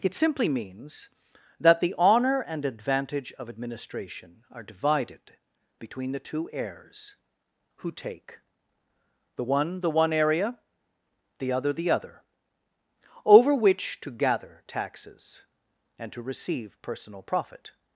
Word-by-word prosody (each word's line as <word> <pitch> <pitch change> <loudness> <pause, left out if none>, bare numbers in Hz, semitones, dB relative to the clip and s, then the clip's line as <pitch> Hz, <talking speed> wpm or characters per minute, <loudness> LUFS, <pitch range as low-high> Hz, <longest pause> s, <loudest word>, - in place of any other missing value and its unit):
It 190 -1 +1
simply 300 - +4
means 120 +1 -4 0.5
that 165 0 +7
the 175 +2 0
honor 240 +9 +5
and 160 - -6
advantage 135 +2 -2
of 130 -3 -11
administration 115 -4 -9
are 115 -2 -13
divided 130 +9 -2 0.4
between 130 +3 -8
the 140 - -4
two 325 - -6
heirs, 420 -2 -7 0.6
who - - -6
take, - - -10 1.0
the - - -4
one 145 +8 0
the 170 -2 +1
one 160 +1 +3
area, 160 +9 +2 0.8
the 130 -1 -3
other 130 +3 0
the 170 +4 -1
other, - - -2 1.0
over 225 +7 +11
which 210 -8 +3
to - - -6
gather 120 -4 -2
taxes - - -5 0.5
and - - -9
to 120 - -9
receive 120 -3 -2
personal 100 -2 -9
profit. - - -5
150 Hz, 125 wpm, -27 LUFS, 125-195 Hz, 1.0 s, over